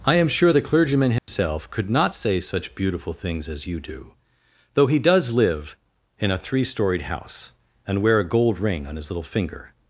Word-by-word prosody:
I 135 - +5
am 170 -2 +4
sure 170 +6 +5
the 145 -4 +5
clergyman 140 -5 +3
himself 80 -9 -2
could - - -5
not - - +2
say 95 -3 0
such - - -4
beautiful 90 -3 -4
things 85 -3 -6
as 75 -2 -8
you 85 -2 -6
do, - - -14 0.6
though 140 -1 +5
he 150 +2 +3
does 170 -5 +4
live 80 -11 0 0.4
in 105 - 0
a 95 - 0
three 130 +6 -1
storied 100 -9 -1
house, - - -9 0.3
and 100 0 -1
wear 110 0 +5
a 95 - -2
gold 115 -3 +2
ring 95 -9 -2
on 75 +2 -10
his 75 -1 -9
little 85 -3 -5
finger. 80 - -6
100 Hz, 200 wpm, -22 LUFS, 85-130 Hz, 0.6 s, I